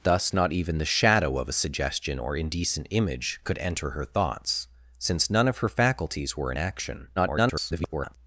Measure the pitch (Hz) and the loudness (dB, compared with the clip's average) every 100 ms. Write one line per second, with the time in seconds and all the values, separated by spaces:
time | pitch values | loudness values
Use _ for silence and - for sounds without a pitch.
0 | 92 90 - 95 87 87 85 80 76 - | 4 2 2 2 2 0 0 -2 0 4
1 | 113 107 78 65 65 67 78 69 67 - | 6 6 4 0 0 0 0 -2 -2 -2
2 | - 67 62 73 80 82 87 - - 104 | -4 -4 -4 -2 -2 -2 0 -2 -2 0
3 | 101 64 - - - 87 87 80 71 73 | 0 -2 -6 -6 -4 -2 -2 -2 -4 -4
4 | 71 104 85 - - - - - - - | -4 0 0 -2 -4 -4 -6 -18 -20 -6
5 | - 85 - 107 127 120 117 - 123 135 | -2 0 2 4 2 2 -2 2 2 2
6 | 82 - 69 - 65 64 90 - - - | -4 -4 -4 -4 -4 -2 -4 -4 -8 -8
7 | - 95 92 76 120 76 - 76 80 76 | -6 0 2 4 2 2 -4 -4 -2 -4
8 | - - | -6 -10